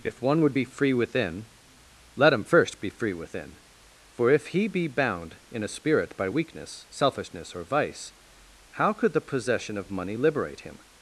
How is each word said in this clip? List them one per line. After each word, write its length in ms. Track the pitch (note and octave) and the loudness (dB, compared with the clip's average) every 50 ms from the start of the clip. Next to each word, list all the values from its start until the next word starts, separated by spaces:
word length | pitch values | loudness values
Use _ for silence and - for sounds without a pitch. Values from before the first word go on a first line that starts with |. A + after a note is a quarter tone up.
| - | -6
If 180 | - - - | -8 -6 -2
one 200 | A#2 C3 D3 E3 | 0 2 4 4
would 140 | D#3 C#3+ A#2+ | 4 4 2
be 100 | C3+ B2 | 0 -2
free 300 | B2 - - C#3+ C3+ C3 | -2 -2 0 2 2 4
within, 520 | A#2+ A2+ - - C3 A2+ F2 D#2+ G2 A2 - - - - - - - - - - - - - - | 2 0 0 0 -2 -2 0 -4 -8 -10 -14 -20 -20 -20 -20 -20 -20 -20 -20 -20 -20 -20 -16 0
let 180 | - C3+ D#3 C#3 | 6 6 6 6
him 100 | A2 F#2+ | 4 2
first 360 | - - E3+ A#2 - - - | 6 6 6 6 4 -2 -8
be 100 | - G2 | -8 -8
free 240 | - - A#2+ G#2+ F2+ | -6 -4 -4 -4 -4
within, 460 | E2 D#2+ - - F#2 D2 C#2+ D2+ - - - - - - - - - - - - | -4 -10 -10 -10 -10 -10 -10 -16 -20 -20 -20 -20 -20 -20 -20 -20 -20 -20 -20 -2
for 180 | - A#2+ A#2+ | 2 4 6
if 160 | C#3+ D3 - | 6 4 2
he 200 | - - F3+ G#3+ | 0 0 0 0
be 200 | A3 - F#3 E3+ | 0 0 -2 -2
bound 500 | D3+ A#2+ - C#3 B2 F#2+ F2 E2 E2 - - - - | 0 0 0 0 0 0 -4 -8 -12 -16 -20 -20 -10
in 120 | B2 A#2 G#2 | -6 -6 -6
a 40 | |
spirit 480 | G2 - - - D3+ D#3+ A2+ F2 - - | -6 -8 -4 0 2 2 2 2 0 -4
by 120 | - G2 F#2+ | -4 -4 0
weakness, 580 | G#2 D3+ D#3+ - - D#2 C#2+ - - - - - | 0 -2 -4 -4 -8 -14 -14 -14 -14 -18 -18 -18
selfishness, 640 | - - C#3+ C3+ - G#2+ F2+ - - - A#2 - - | -2 0 0 0 0 -2 -10 -10 -12 -14 -14 -12 -12
or 100 | F2+ E2+ | -12 -8
vice, 480 | F2 C3+ D3+ B2+ D#2+ - - - - - - - - - - - - - - - - | -2 -2 -2 -2 -2 -6 -12 -16 -16 -18 -20 -20 -20 -20 -20 -20 -20 -20 -20 -20 -18
how 200 | - - D3+ F#3+ | -4 0 0 0
could 220 | G#3+ - A#3+ G#3+ D3+ | 0 2 0 0 0
the 60 | D#3 | 0
possession 580 | - - C#3+ C3 G#2+ B2+ A2+ G2 - - G#2+ G2+ | -2 -2 -6 -4 0 0 -2 -2 -2 -6 -8 -8
of 120 | F#2 E2+ | -8 -6
money 260 | G2 F#2 F2+ F#2+ G#2+ | -6 -6 -6 -6 -4
liberate 460 | A2+ C3+ D#3+ D#3 C3+ F#2 D2 C#2 - | 0 0 2 2 0 -4 -4 -8 -14
him! 180 | - D#2 C#2+ - - - - - | -16 -18 -18 -18 -20 -20 -20 -20